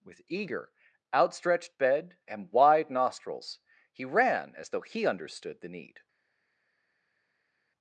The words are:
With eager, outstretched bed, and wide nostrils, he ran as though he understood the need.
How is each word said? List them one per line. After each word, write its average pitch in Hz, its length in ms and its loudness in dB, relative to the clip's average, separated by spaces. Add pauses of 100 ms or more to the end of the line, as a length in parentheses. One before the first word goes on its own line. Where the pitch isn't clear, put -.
With 90 240 -20
eager, 160 440 -8 (420)
outstretched 175 640 0
bed, 143 480 0
and 101 260 -12
wide 147 380 6
nostrils, 127 720 -4 (320)
he 131 120 -12
ran 135 520 0
as 71 140 -16
though 92 120 -4
he 220 240 -6
understood 87 540 -6
the 90 80 -14
need. 85 340 -18 (1800)